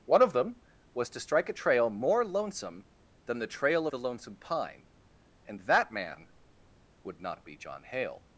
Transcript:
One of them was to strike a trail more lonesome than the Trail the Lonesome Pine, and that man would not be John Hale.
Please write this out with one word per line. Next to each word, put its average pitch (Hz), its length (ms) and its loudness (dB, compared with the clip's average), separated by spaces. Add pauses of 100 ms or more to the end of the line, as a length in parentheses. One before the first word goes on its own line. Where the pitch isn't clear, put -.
One 170 160 6
of 226 120 6
them 139 280 -2 (320)
was 120 180 -4
to - 80 -12
strike 156 300 2
a - 40 -8
trail 120 360 4
more 143 360 2
lonesome 175 640 -6 (380)
than 120 140 -4
the 110 80 -4
Trail 160 420 0
the 135 80 -6
Lonesome 120 380 -8
Pine, 113 520 -6 (580)
and 104 140 -12
that 131 320 4
man 85 380 -8 (720)
would 85 200 -12
not 85 220 -8
be 76 120 -18
John 71 280 -14
Hale. 120 420 -8 (120)